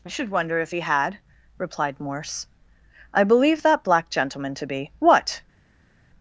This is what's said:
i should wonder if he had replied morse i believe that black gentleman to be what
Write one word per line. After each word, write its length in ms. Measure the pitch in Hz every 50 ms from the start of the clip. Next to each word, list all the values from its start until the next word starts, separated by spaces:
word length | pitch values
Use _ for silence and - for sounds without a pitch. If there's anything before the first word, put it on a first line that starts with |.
| _
i 60 | -
should 220 | - - 277 208
wonder 280 | 196 185 165 165 165 165
if 120 | 165 156
he 100 | 175 175
had 380 | 160 165 151 143 139 165 202 - _ _ _ _ _ _ _
replied 420 | - 185 170 - - 151 143 139 -
morse 460 | 147 139 139 143 156 - - - - _ _ _ _ _ _ _ _ _ _ - - _
i 120 | - 196 202
believe 380 | 202 233 247 269 302 320 311 -
that 200 | 311 311 294 _
black 260 | 196 175 165 165 _
gentleman 440 | - 160 135 139 - 139 139 139 139
to 120 | - 151
be 260 | 135 139 135 139 - -
what 440 | - 302 339 311 - - - - - _ _ _ _ _ _ _ _ _ _ _ _ _ _ - _